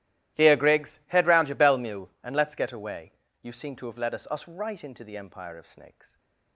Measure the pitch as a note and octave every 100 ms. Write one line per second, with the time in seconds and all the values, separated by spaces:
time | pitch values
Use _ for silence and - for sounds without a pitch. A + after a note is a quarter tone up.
0 | _ _ _ - D#3 C#3+ D3 D3+ D3 -
1 | _ F3+ E3+ E3 C#3+ B2+ D3 C3 A#2+ G2+
2 | F#2 _ B2 C#3+ D3 - B2 A#2+ G#2 F2+
3 | E2 _ _ _ A#2+ - D3 B2 B2 A2
4 | A#2 A2+ - C#3+ - E3+ G#3+ G3+ C#3+ B2
5 | G#2+ G2+ G2 - F2 E2 - - C#2+ _
6 | - _ _ _ _